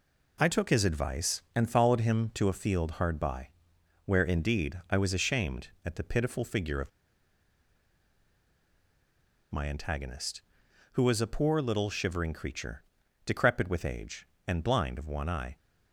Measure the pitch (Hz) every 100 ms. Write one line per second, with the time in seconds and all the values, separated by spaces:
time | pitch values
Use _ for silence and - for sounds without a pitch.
0 | _ _ _ - 165 214 202 123 98 73
1 | 69 67 - - _ 117 117 123 120 120
2 | 113 113 110 - 98 90 107 92 80 -
3 | 87 78 78 64 65 _ _ _ _ _
4 | - 95 85 87 80 113 71 85 - 95
5 | 98 92 - 135 82 62 - - 87 -
6 | - 117 120 - 120 113 80 69 67 _
7 | _ _ _ _ _ _ _ _ _ _
8 | _ _ _ _ _ _ _ _ _ _
9 | _ _ _ _ _ 73 73 71 - 73
10 | 67 62 - - _ _ _ _ _ -
11 | 123 113 113 - 151 156 123 104 104 -
12 | 98 85 82 78 - - 58 57 _ _
13 | _ _ - 127 123 - 92 87 73 60
14 | 53 - - _ - 87 107 127 69 64
15 | 73 73 76 85 62 - _ _ _